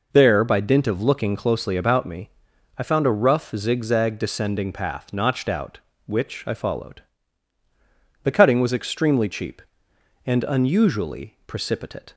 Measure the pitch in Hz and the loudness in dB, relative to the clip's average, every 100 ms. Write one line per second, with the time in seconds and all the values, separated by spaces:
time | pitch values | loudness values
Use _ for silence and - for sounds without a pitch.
0 | _ 139 131 104 117 101 104 139 135 92 | _ 6 8 6 2 0 2 2 2 0
1 | 113 143 104 101 120 113 - 92 110 127 | 0 0 -2 -2 -2 -2 -2 -2 0 0
2 | - 85 101 _ _ _ _ - - 156 | -2 -12 -14 _ _ _ _ -12 -2 0
3 | 139 107 123 147 - 104 104 123 110 113 | 2 2 2 2 -2 -4 -2 -2 0 0
4 | 113 107 104 - 104 101 98 90 92 69 | 0 -2 -6 -4 -2 -2 -4 -4 -6 -8
5 | - 98 113 123 - 82 64 - _ _ | -8 -2 -2 -2 -4 -4 -6 -14 _ _
6 | - 107 - - - 117 104 69 - - | -4 -4 -4 -10 -10 -6 -4 -6 -10 -20
7 | _ _ _ _ _ _ _ _ _ _ | _ _ _ _ _ _ _ _ _ _
8 | _ _ 139 - 185 123 123 123 - - | _ _ -4 4 6 6 0 -2 -6 -2
9 | 160 135 107 - 80 - - _ _ _ | 2 2 0 -4 -10 -12 -20 _ _ _
10 | _ _ - 123 - 135 131 190 220 104 | _ _ -2 -2 0 0 0 2 2 0
11 | 92 62 69 _ - - - 113 - - | -6 -8 -12 _ -12 -10 -4 -6 -6 -14
12 | - | -18